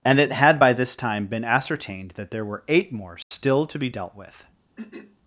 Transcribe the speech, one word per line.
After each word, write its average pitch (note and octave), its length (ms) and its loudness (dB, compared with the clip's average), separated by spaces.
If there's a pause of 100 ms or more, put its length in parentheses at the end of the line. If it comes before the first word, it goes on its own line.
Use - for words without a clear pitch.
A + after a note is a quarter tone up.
And C3+ 160 4
it C#3+ 120 2
had C#3+ 300 6
by C3 140 6
this B2 220 0
time G#2 320 -2
been A2+ 160 -6
ascertained A2+ 720 -4
that G2+ 160 -12
there A2 140 -6
were G#2 220 -10
eight E3 260 0
more F#2 240 -12
still C#3 500 -2
to D3+ 120 -10
be C3 100 -4
dealt G2+ 280 -10
with! - 340 -20 (760)